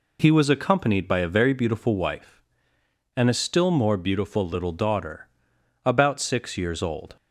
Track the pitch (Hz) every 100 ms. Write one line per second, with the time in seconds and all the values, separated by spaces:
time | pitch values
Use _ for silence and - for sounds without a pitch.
0 | _ - 156 156 143 139 - 196 117 98
1 | 92 92 87 101 127 131 117 110 123 101
2 | 82 73 - _ _ _ _ _ _ _
3 | _ - 123 117 - 170 180 165 107 101
4 | 92 98 95 107 90 87 87 82 107 104
5 | 82 78 - _ _ _ _ _ 127 123
6 | 143 135 - 123 - - 87 82 87 76
7 | - - _